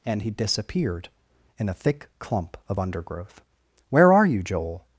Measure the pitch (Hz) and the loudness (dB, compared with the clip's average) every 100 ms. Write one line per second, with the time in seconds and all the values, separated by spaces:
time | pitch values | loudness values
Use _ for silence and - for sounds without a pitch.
0 | 123 107 113 107 107 - - 185 135 87 | -4 -4 -4 -4 -4 -4 -4 -4 -4 -6
1 | - _ _ _ _ _ 107 90 151 143 | -12 _ _ _ _ _ -6 -2 -2 -4
2 | - _ - 107 85 - _ 101 92 85 | -12 _ -6 -6 -6 -14 _ -4 -4 -6
3 | 82 85 92 - _ _ _ _ _ 139 | -10 -12 -12 -20 _ _ _ _ _ 6
4 | 180 190 208 107 87 90 82 85 _ | 8 8 4 0 -2 -4 -4 -10 _